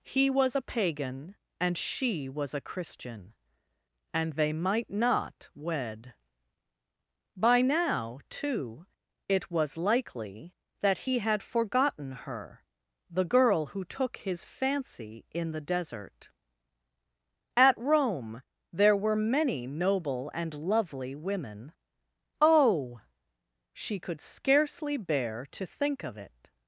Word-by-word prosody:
He 270 Hz, 0 st, +2 dB
was 270 Hz, 0 st, +3 dB
a 275 Hz, -, +2 dB
pagan 160 Hz, -, -3 dB, 0.2 s
and 175 Hz, 0 st, +1 dB
she 180 Hz, -, 0 dB
was 145 Hz, +1 st, -4 dB
a 145 Hz, -, -2 dB
Christian, 115 Hz, -, -9 dB, 0.8 s
and 160 Hz, -1 st, 0 dB
they 150 Hz, +1 st, +1 dB
might 190 Hz, +8 st, 0 dB
not 235 Hz, +5 st, 0 dB
wed. 130 Hz, -7 st, -5 dB, 1.2 s
By 240 Hz, +5 st, +5 dB
now, 255 Hz, -, +1 dB
too, 175 Hz, -, -4 dB, 0.4 s
it 190 Hz, -2 st, 0 dB
was 155 Hz, -3 st, 0 dB
likely 165 Hz, -, -2 dB, 0.2 s
that 200 Hz, +5 st, +1 dB
he 260 Hz, -1 st, +2 dB
had 215 Hz, -2 st, +1 dB
forgotten 230 Hz, -, 0 dB
her, 125 Hz, -5 st, -10 dB, 0.5 s
the 185 Hz, +2 st, 0 dB
girl 205 Hz, -, +4 dB
who 195 Hz, +3 st, -6 dB
took 255 Hz, +6 st, -4 dB
his 185 Hz, -3 st, -4 dB
fancy 260 Hz, -, -4 dB
in 165 Hz, -1 st, -3 dB
the 155 Hz, -, -5 dB
desert. 150 Hz, -, -5 dB, 1.3 s
At 260 Hz, +1 st, +9 dB
Rome 220 Hz, -, +1 dB, 0.3 s
there 205 Hz, +4 st, +6 dB
were 215 Hz, +2 st, +1 dB
many 225 Hz, -, +1 dB
noble 150 Hz, -4 st, -1 dB
and 165 Hz, -2 st, -4 dB
lovely 150 Hz, -, -1 dB
women, 150 Hz, -, -6 dB, 0.7 s
oh! 215 Hz, -, +5 dB, 0.8 s
she 205 Hz, -4 st, -3 dB
could 165 Hz, -4 st, -7 dB
scarcely 290 Hz, +1 st, +2 dB
bear 130 Hz, -, -2 dB
to 190 Hz, -, -6 dB
think 285 Hz, +6 st, -2 dB
of 105 Hz, -, -7 dB
it. -, -, -16 dB
175 Hz, 115 wpm, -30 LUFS, -, 1.3 s, At